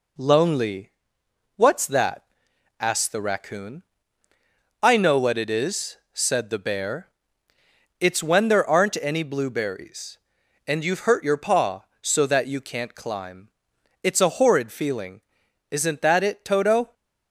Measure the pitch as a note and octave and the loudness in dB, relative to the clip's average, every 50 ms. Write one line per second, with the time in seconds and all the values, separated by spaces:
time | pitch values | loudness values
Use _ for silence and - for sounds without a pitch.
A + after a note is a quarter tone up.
0 | _ _ _ - C3 C#3 D3 D3+ E3+ E3+ D#3 C3 A#2 G#2+ G2 F#2+ G2+ _ _ _ | _ _ _ -4 4 4 6 6 6 2 2 0 0 -2 -4 -8 -12 _ _ _
1 | _ _ _ _ _ _ _ _ _ _ _ - G#3+ C#4 - - - - C3+ C3 | _ _ _ _ _ _ _ _ _ _ _ 4 4 4 4 2 -6 0 0 0
2 | A2+ F#2 - - _ _ _ _ _ _ _ _ _ _ _ _ A2 A2+ A2 - | 0 0 -4 -8 _ _ _ _ _ _ _ _ _ _ _ _ -2 -2 -2 -2
3 | - - - A2 G2+ G2+ G2 G2 - - A2+ G2+ G2 G#2 C3 F3 _ _ _ _ | -4 -4 -6 -6 -4 -4 -6 -6 -8 -12 -12 -12 -12 -14 -16 -18 _ _ _ _
4 | _ _ _ _ _ _ _ _ _ _ _ _ _ _ _ _ - A#3 B3 A3 | _ _ _ _ _ _ _ _ _ _ _ _ _ _ _ _ 4 4 4 6
5 | F#3+ E3 C#3+ C#3 B2+ A#2+ A#2 A2+ A2+ G#2+ A2 A2 B2+ F3 G3+ - - - - _ | 4 4 4 4 2 2 0 -2 -2 -2 -2 -2 -2 -4 -6 -8 -10 -10 -14 _
6 | _ _ _ - - - C3+ B2 A2 G2+ A2+ G2+ F#2+ A2 G2+ G2 F#2+ G2+ A#2+ D#3+ | _ _ _ -6 -2 -2 -2 -2 -2 -4 -8 -6 -4 -4 -4 -4 -4 -6 -8 -10
7 | F#3+ _ _ _ _ _ _ _ _ _ _ _ _ _ _ _ _ _ _ _ | -12 _ _ _ _ _ _ _ _ _ _ _ _ _ _ _ _ _ _ _
8 | F3 F3+ - - - D3+ E3+ G3 A3 A3+ G#3+ G3+ D#3+ - D3+ E3+ G3+ G#3 - - | -2 0 0 -2 -2 2 2 2 4 4 2 2 4 4 2 2 2 2 -2 -4
9 | - C#3+ D3+ D#3+ D#3+ C3+ C#3 C#3 C#3 C3+ G#2+ A#2+ A2 G2+ F#2 - D2 - - - | -4 -4 -4 -4 -4 -4 -4 -4 -4 -2 -2 -4 -4 -4 -8 -10 -14 -16 -16 -16
10 | - - - _ _ _ _ _ _ _ _ _ _ - D3 D#3+ D3+ F3 F#3 - | -16 -16 -18 _ _ _ _ _ _ _ _ _ _ -4 -4 -4 -2 -4 -6 -2
11 | - A3 A#3+ - - C#3+ D3 D3 - G3 G3+ E3+ B2+ G2+ F#2 G2 _ _ _ _ | 2 2 2 2 2 -2 -2 -2 0 2 2 2 2 0 -4 -8 _ _ _ _
12 | - - - D#3 C#3+ C3+ C#3 C3+ B2 C3 C3+ C3+ - - - A#2+ B2 A#2 _ - | -6 -2 0 0 2 2 2 0 0 -2 -8 -8 -8 -8 -8 -8 -8 -8 _ -14
13 | - A#2 G#2+ G2 F#2+ F2+ F#2 F#2 G2 _ _ _ _ _ _ _ _ _ _ _ | -10 -8 -8 -8 -8 -12 -16 -20 -20 _ _ _ _ _ _ _ _ _ _ _
14 | - F#3+ - - F#3+ E3 - - C4 B3+ G3+ C#3+ A#2 G#2+ - - D3+ C#3+ C3 A2+ | -4 -2 2 2 2 2 2 4 4 4 4 4 0 -4 -8 -6 -4 -4 -4 -6
15 | G2 F#2 F#2 G#2 _ _ _ _ _ _ _ _ _ _ - D3 D#3+ E3 D3+ C3+ | -8 -12 -14 -20 _ _ _ _ _ _ _ _ _ _ -6 -4 -2 -4 -4 0
16 | - D3+ E3+ F#3 F#3+ G#3 - _ _ - G3+ G3 G3 G#3 A3 A#3+ A#3+ _ _ _ | 2 2 2 2 2 -2 -4 _ _ -2 0 0 2 2 2 0 0 _ _ _
17 | _ _ _ _ _ _ | _ _ _ _ _ _